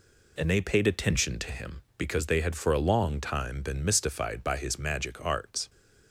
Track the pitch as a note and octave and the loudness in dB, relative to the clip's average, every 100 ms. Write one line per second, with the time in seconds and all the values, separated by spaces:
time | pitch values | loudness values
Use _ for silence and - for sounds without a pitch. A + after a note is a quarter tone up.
0 | _ _ _ - D#2+ G2 F#2 G#2 G2+ F#2+ | _ _ _ -2 2 2 4 4 4 2
1 | - C#2+ - A#1 - C2 - C#2+ _ - | 0 2 0 -4 -6 -8 -8 -12 _ -8
2 | C#2+ D#2+ D#2 E2 E2 D#2+ E2+ D2 D#2 A2+ | -2 -2 2 2 2 0 2 4 4 4
3 | F2 D2 - D2+ B1 C#2 C#2 C2+ D#2+ G#2+ | 2 0 -2 -4 -4 -6 -4 -2 2 2
4 | - - A#1 A1+ C#2+ C2+ D2 - D2+ C#2+ | 0 -2 -4 -2 -2 -2 -4 -4 -4 -4
5 | C2 - E2+ C#2 - - - - _ _ | -6 -6 -2 -2 -4 -8 -8 -12 _ _
6 | _ | _